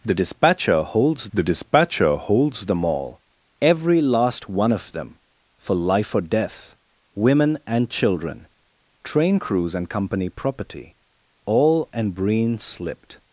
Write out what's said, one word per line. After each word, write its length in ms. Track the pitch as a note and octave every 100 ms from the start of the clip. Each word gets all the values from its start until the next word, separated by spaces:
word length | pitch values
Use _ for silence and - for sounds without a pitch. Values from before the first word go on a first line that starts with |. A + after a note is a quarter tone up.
The 120 | A2+
dispatcher 640 | F2+ F#2 - D#3 F3+ - D#2+
holds 480 | D#2 A2 C#3 D3 G#2
the 120 | G#2+
dispatcher 720 | E2+ E2 - D3 E3 - E2
holds 520 | D2 - G#2+ D3 -
them 180 | F#2+ F2+
all, 380 | E2+ C#2+ C2 B1+ _ _ _ _
every 400 | D3 E3 E3 E3+
last 480 | C#3+ A#2 B2 - -
one 240 | F#2+ A2
of 180 | G#2+ -
them, 280 | D#2+ C2 - _ _ _ _
for 180 | -
life 400 | F#2 E2+ G2 G#2
or 60 | A2
death, 540 | E2+ A2 G2 - - _ _ _ _
women 460 | G2+ A#2 C#3+ D3 D#3 -
and 220 | A#2 A#2+
children, 580 | - A#2 F2 D#2+ A#1+ - _ _ _ _ _
train 340 | - D3+ E3+ G3
crews 380 | - F#2+ E2+
and 160 | F2+ F2+
company 400 | G#2+ G2 G2+ F#2
property, 680 | - C#3 - - C#2+ B1 _ _ _ _ _ -
all 440 | A2+ D3+ E3 -
and 220 | A2+ G#2+
Breen 460 | F2+ G2 A2 A2+ A2+
slipped 580 | - - F2 C#2+ _ - _